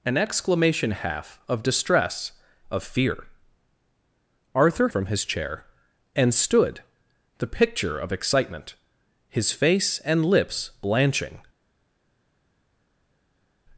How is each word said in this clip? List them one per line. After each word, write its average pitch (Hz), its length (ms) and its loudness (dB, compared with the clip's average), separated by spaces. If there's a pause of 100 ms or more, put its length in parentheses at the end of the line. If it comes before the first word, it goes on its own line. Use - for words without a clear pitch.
An 127 140 0
exclamation 165 720 2
half 80 560 -6
of 117 140 -2
distress, 131 680 0 (380)
of 95 140 -4
fear. - 440 -2 (1300)
Arthur 170 340 4
from 98 160 -2
his 98 180 -2
chair, 78 420 -6 (500)
and 123 180 4
stood, - 480 2 (560)
the 120 100 -4
picture 87 500 -2
of 90 140 -6
excitement, 98 640 -4 (520)
his - 240 -2
face 185 480 0
and 160 260 0
lips - 460 0 (100)
blanching. 117 600 0 (2250)